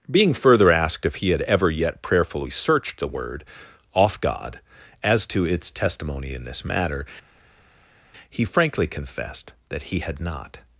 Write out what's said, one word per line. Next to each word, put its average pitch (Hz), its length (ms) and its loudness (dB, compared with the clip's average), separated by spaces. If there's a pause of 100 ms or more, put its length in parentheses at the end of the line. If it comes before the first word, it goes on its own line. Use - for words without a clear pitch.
Being 180 240 6
further 110 380 6
asked 82 340 0
if 78 100 0
he 95 140 -2
had 80 140 2
ever 92 260 2
yet 80 320 -2
prayerfully 78 480 0
searched - 500 -2
the 73 80 -4
word 67 360 -10 (500)
off 101 260 4
God 60 400 -4 (440)
as 107 240 2
to 95 180 0
its 85 260 -2
testimony 71 640 -2
in 62 120 -10
this 60 180 -4
matter, 76 420 -2 (1200)
he - 160 -2
frankly 147 440 0
confessed - 640 -10 (160)
that - 140 -8
he 92 160 -4
had 76 240 -6
not. 80 400 -8 (180)